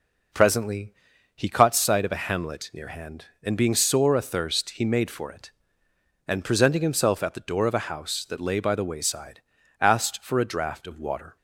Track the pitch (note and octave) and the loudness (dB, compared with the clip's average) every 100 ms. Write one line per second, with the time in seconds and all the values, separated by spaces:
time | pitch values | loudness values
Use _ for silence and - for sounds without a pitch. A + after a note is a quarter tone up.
0 | _ _ _ - G#2+ A#2 G#2+ G2+ G2+ _ | _ _ _ 6 6 6 -2 -6 -8 _
1 | _ _ _ - G2 - A#2 - - G2+ | _ _ _ -8 -6 6 6 6 2 2
2 | G2 F2+ - F#2+ D#2+ D2 - D#2+ D2+ F2 | 2 -4 -2 -4 -4 -8 -12 -12 -12 -12
3 | D#2+ D#2 - _ G#2+ G#2+ A#2+ A#2 - C3+ | -12 -14 -18 _ -6 0 2 2 2 2
4 | C#3 C3+ - F2+ D#2+ - - - A2+ A#2+ | 2 2 0 -4 -2 -4 -4 -4 0 0
5 | A2+ - D2 - - _ _ _ _ _ | -2 -6 -12 -12 -20 _ _ _ _ _
6 | _ _ - G2 - A2 B2+ D#3+ D#3+ C#3 | _ _ -4 -4 0 4 4 4 -2 2
7 | A2+ G2 F2+ - - F#2 A2+ A2+ - D2+ | 0 2 -2 -6 -6 -2 0 -2 -4 -10
8 | D2+ - - F2 F2+ G2 G#2 G2+ F2+ D#2 | -8 -8 -8 -6 -2 -2 0 -2 -4 -4
9 | - D2 D2 - _ _ _ _ G2+ A#2 | -6 -6 -14 -20 _ _ _ _ 4 6
10 | - - - B2+ A2+ E2+ D#2 D2+ F2+ D2+ | 2 -6 -2 0 0 -2 -4 -6 -14 -8
11 | D2 C#2 - _ | -6 -6 -8 _